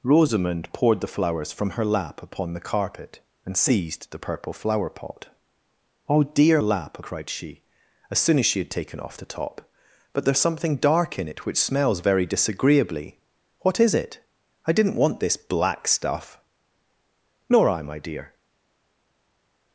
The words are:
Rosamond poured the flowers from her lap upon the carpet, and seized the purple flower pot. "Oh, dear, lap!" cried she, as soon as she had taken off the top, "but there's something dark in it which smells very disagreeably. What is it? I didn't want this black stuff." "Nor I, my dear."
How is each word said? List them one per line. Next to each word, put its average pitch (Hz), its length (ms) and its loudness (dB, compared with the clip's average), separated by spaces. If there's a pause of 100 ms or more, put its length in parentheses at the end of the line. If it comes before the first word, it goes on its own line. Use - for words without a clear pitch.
Rosamond 110 680 2
poured 113 260 2
the 98 80 -4
flowers 85 440 -2
from 101 200 -4
her 110 140 -2
lap 101 380 -2
upon 87 300 -6
the 87 80 -8
carpet, - 580 -6 (260)
and 95 100 -6
seized 92 540 -2
the - 80 -12
purple - 340 -8
flower 107 380 -2
pot. - 380 -14 (840)
"Oh, 151 140 4
dear, 147 400 4
lap!" 98 380 -2
cried 80 300 -10
she, 76 320 -12 (480)
as - 80 -2
soon 156 200 4
as 120 60 2
she - 140 0
had 90 120 -4
taken - 300 -6
off - 160 -12
the - 80 -14
top, - 460 -10 (420)
"but - 140 -2
there's 135 120 2
something 160 380 0
dark 156 420 2
in 80 120 -6
it - 180 -10
which - 160 -2
smells 135 380 0
very 95 260 4
disagreeably. 98 920 0 (400)
What 185 180 0
is 226 160 4
it? - 240 -2 (480)
I 165 60 0
didn't 202 240 2
want 139 240 2
this 90 160 0
black 87 500 -2
stuff." - 540 -4 (1080)
"Nor 208 220 6
I, 82 120 -2
my 76 180 -8
dear." 73 340 -10 (1400)